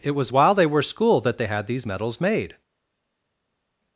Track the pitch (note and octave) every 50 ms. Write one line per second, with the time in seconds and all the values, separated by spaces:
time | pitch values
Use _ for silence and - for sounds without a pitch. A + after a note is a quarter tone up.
0 | - C#3+ D3 C#3+ C3 - A#2+ C3+ D3 F3+ G#3 G3 E3+ D3+ D3 D3 C#3 - - -
1 | A3 A#3 G3+ C3+ G#2+ B2 A#2 - A#2+ G2+ G#2+ G#2 G2+ G#2 A#2+ C3 A#2+ A2 F#2+ G2
2 | G#2+ A#2+ A2+ - E3+ G3 A3+ D#3+ G2+ E2 - _ _ _ _ _ _ _ _ _
3 | _ _ _ _ _ _ _ _ _ _ _ _ _ _ _ _ _ _ _